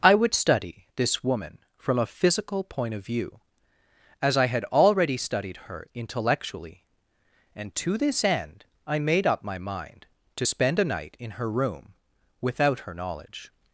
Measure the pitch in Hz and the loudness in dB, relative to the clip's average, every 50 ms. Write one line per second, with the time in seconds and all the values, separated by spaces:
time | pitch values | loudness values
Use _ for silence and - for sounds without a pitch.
0 | - 185 202 208 226 226 - - - - 135 101 92 87 - - _ _ _ - | 8 8 8 8 4 0 0 0 2 2 2 2 0 -8 -12 -16 _ _ _ -4
1 | 123 120 - - - 127 131 110 90 76 - - _ _ _ _ - - 127 123 | -2 -2 -2 -2 0 -2 -2 -2 -4 -10 -16 -20 _ _ _ _ -2 0 0 0
2 | 113 - - - - 180 - - 208 - 202 196 190 _ - - 120 113 110 101 | 0 -2 0 2 2 2 2 2 -4 -4 -6 -6 -6 _ -6 -6 -4 -4 -6 -8
3 | 95 - 117 117 95 - - - _ _ _ _ _ _ _ _ _ _ _ _ | -6 -4 -4 -4 -4 -4 -10 -18 _ _ _ _ _ _ _ _ _ _ _ _
4 | _ _ - _ - 139 131 135 127 123 120 120 104 - - 143 170 202 208 190 | _ _ -8 _ 0 2 4 4 2 2 2 -2 -2 2 4 6 6 6 6 4
5 | 175 147 131 120 - - - 101 98 95 90 - - - 95 - - _ _ 120 | 0 0 0 -4 -4 -4 -4 -4 -4 -6 -12 -14 -14 -12 -12 -12 -12 _ _ -10
6 | 117 - - 127 110 117 139 - - - - 85 82 82 - _ _ _ _ _ | -10 -6 -6 -2 2 2 2 0 -2 -12 -10 -10 -12 -14 -16 _ _ _ _ _
7 | _ _ _ _ _ _ _ _ _ _ _ - 107 101 _ - - 170 196 220 | _ _ _ _ _ _ _ _ _ _ _ -12 -12 -8 _ -4 -2 -2 0 0
8 | 285 294 254 - - 196 175 113 82 76 - - - _ _ _ _ 151 151 151 | 0 0 0 2 0 0 0 0 -4 -10 -16 -20 -20 _ _ _ _ -4 -2 -2
9 | 147 156 160 185 190 165 113 - - 101 95 92 90 98 98 90 78 73 71 - | 2 2 2 4 4 2 0 0 -2 -8 -8 -6 -6 -6 -6 -6 -8 -12 -16 -20
10 | - _ _ _ _ _ _ - 127 - - - 131 131 160 196 196 156 107 - | -20 _ _ _ _ _ _ -4 -4 -4 0 0 0 2 2 2 0 0 -2 -4
11 | 78 - - _ 120 117 98 - 120 113 107 123 139 120 87 69 - - - _ | -6 -10 -12 _ -12 -12 -6 -4 -4 -2 0 0 0 0 -2 -8 -14 -20 -20 _
12 | _ _ _ _ _ _ _ _ - 123 123 - 147 143 131 - - - 82 87 | _ _ _ _ _ _ _ _ -4 -4 0 2 2 2 2 0 -6 -12 -8 -6
13 | 90 92 82 73 - - - - - - _ _ _ _ | -6 -6 -6 -8 -10 -14 -16 -16 -16 -18 _ _ _ _